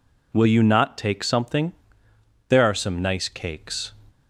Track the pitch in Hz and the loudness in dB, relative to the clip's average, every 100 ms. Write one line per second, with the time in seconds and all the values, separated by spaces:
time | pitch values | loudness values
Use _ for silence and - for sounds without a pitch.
0 | _ _ _ 110 113 113 110 110 135 - | _ _ _ 2 4 4 4 4 0 -4
1 | 107 98 - 120 120 151 160 - _ _ | -6 -6 -4 -4 -2 -4 -4 -8 _ _
2 | _ _ _ _ _ 127 113 98 101 87 | _ _ _ _ _ 2 2 0 -6 -4
3 | 95 92 - - 90 78 - - - - | -4 -4 -8 -10 -12 -12 -12 -12 -12 -16
4 | - _ | -20 _